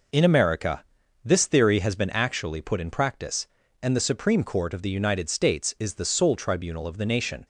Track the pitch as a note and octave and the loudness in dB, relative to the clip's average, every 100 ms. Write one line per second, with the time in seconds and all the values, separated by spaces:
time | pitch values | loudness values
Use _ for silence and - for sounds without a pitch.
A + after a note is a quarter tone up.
0 | _ C#3+ F3 D3+ F2+ E2 E2 D2 _ _ | _ 4 6 6 4 2 -2 -4 _ _
1 | _ _ A2+ F3+ - D3 A2 G#2 G#2 G2 | _ _ 2 2 4 6 6 4 0 -2
2 | G2 - B2 - F2 D#2+ - G2 E2 - | -2 -2 -2 -4 -6 -6 -4 -4 -4 -2
3 | C#3 - E2 - - _ _ _ B2+ B2+ | -4 -4 -8 -8 -10 _ _ _ -2 0
4 | - B2 - A3 A2 F#2+ E2+ F2 G2 F#2+ | 0 -2 2 0 0 -2 -2 -4 -4 -2
5 | G#2 F#2+ E2 - E3 D#2 - - G#2+ - | 0 -2 -4 0 0 0 -6 -6 -8 -6
6 | - - F3 A#2 - F2+ F2 E2 E2 F#2 | -4 0 2 0 -2 -4 -4 -6 -8 -4
7 | G#2 A#2+ - - | -2 -2 -2 -8